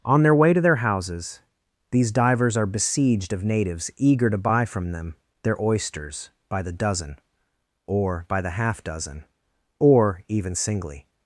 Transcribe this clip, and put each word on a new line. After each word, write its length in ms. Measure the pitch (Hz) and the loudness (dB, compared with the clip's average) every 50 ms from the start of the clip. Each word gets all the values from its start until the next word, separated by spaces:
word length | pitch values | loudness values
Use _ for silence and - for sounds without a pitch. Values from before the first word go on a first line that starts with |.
| _ | _
On 200 | 120 131 151 151 | 4 4 6 6
their 100 | 151 151 | 6 6
way 180 | 147 151 165 | 6 6 6
to 100 | 175 175 | 4 4
their 160 | 170 175 160 | 4 4 2
houses 640 | 117 120 113 101 95 92 95 87 85 85 - - - _ _ _ _ _ _ _ _ _ _ | 2 0 -2 -2 -2 -4 -6 -8 -10 -10 -12 -16 -18 _ _ _ _ _ _ _ _ _ _
these 220 | - 127 123 113 107 | 0 0 0 2 2
divers 420 | 131 120 123 127 117 123 120 107 | 2 2 4 4 2 2 0 2
are 80 | 117 107 | 0 -2
besieged 680 | 98 98 104 - - - 147 139 127 117 101 92 - 107 | -2 -2 -4 -4 -2 0 0 2 2 0 0 -2 -4 -6
of 100 | 90 92 | -4 -2
natives 480 | 107 110 110 101 92 85 82 - - - | -2 0 0 0 -2 -4 -6 -10 -12 -6
eager 320 | - 131 143 143 120 123 113 | 0 2 2 4 4 2 0
to 80 | 104 | 0
buy 280 | 98 95 113 110 120 120 | 0 0 0 2 2 0
from 280 | - - 98 90 87 87 | -2 -4 -6 -6 -6 -6
them 220 | 82 82 82 78 _ _ _ _ _ - | -8 -8 -10 -12 _ _ _ _ _ -2
their 180 | 113 110 - | -2 -2 0
oysters 680 | 104 110 113 104 - - - 78 76 73 73 - - - _ _ _ _ | 0 0 0 0 -2 -6 -8 -10 -12 -12 -12 -14 -16 -16 _ _ _ _
by 120 | 98 95 | -6 -6
the 100 | 90 90 | -6 -6
dozen 480 | 87 87 110 104 98 85 80 73 69 _ _ _ _ _ _ _ _ _ _ _ _ _ _ | -6 -2 -2 -2 -2 -2 -6 -10 -14 _ _ _ _ _ _ _ _ _ _ _ _ _ _
or 400 | - 98 101 101 92 90 85 85 _ | -4 -2 -2 0 -2 -4 -6 -6 _
by 100 | 98 95 | -4 -4
the 120 | 90 90 | -2 -4
half 300 | 85 107 113 117 104 - | -4 -2 -4 -4 -4 -6
dozen, 440 | _ 87 80 80 76 76 71 76 - _ _ _ _ _ _ _ _ _ _ | _ -10 -10 -8 -10 -10 -12 -16 -18 _ _ _ _ _ _ _ _ _ _
or 460 | _ 147 143 139 120 107 104 92 90 - - | _ 6 6 6 6 6 2 0 -4 -8 -4
even 260 | 110 107 90 92 90 | -4 -4 -2 -4 -6
singly. 500 | - - - 107 101 87 76 71 69 _ _ _ _ _ | -4 -4 -4 -4 -4 -6 -8 -12 -16 _ _ _ _ _